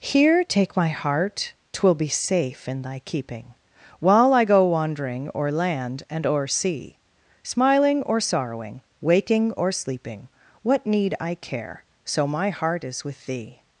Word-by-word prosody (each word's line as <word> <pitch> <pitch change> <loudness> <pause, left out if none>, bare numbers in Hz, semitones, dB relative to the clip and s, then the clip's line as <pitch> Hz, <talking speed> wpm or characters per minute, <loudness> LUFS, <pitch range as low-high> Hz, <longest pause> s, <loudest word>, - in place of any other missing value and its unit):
Here, 320 - +5
take 200 - 0
my 180 -3 +3
heart 175 - -2 0.2
'twill 190 -2 +4
be 155 -1 -3
safe 145 -3 -1
in 130 +1 -5
thy 130 0 -9
keeping, 125 -5 -8 0.5
While 220 - +6
I 245 -3 +6
go 200 -3 +6
wandering 150 -6 -2
o'er 145 0 -1
land 145 -6 -3
and 160 +1 -5
o'er 145 -2 0
sea; 180 +7 -2 0.5
Smiling 275 +3 +3
or 225 -3 0
sorrowing, 115 - -3 0.2
waking 220 +7 +3
or 185 -3 -1
sleeping, 125 - -7 0.3
What 255 0 +1
need 205 -2 +1
I 170 +1 -4
care, 120 -9 -9 0.2
so 150 - 0
my 150 +8 -1
heart 165 -1 -3
is 130 -1 -7
with 135 -1 -11
thee? 125 -2 -9
160 Hz, 150 wpm, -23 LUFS, 135-205 Hz, 0.5 s, While